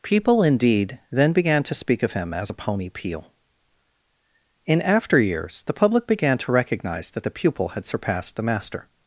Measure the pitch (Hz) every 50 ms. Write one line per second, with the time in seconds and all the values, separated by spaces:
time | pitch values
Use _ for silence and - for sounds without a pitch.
0 | - - 208 214 208 233 240 226 190 156 139 113 123 120 113 101 101 98 139 -
1 | _ _ - 123 143 156 165 185 170 165 151 147 139 - 156 - - - 123 -
2 | - 110 - 98 87 85 80 87 101 98 - - - - 104 98 92 90 _ -
3 | - 92 82 78 - _ _ _ _ _ _ _ _ _ _ _ _ _ _ _
4 | _ _ _ _ _ _ _ _ _ _ _ _ _ - 156 170 - - 196 226
5 | - - - 139 113 95 87 80 82 82 - - - - - - 208 208 226 240
6 | 233 - 226 - 165 143 131 120 - - 123 127 123 - 117 - - 92 85 85
7 | 82 - - 110 - 107 - - - 165 - - 92 87 - 104 - - - -
8 | - - 95 90 90 - - - 110 113 113 104 - - - - - _ _ _
9 | _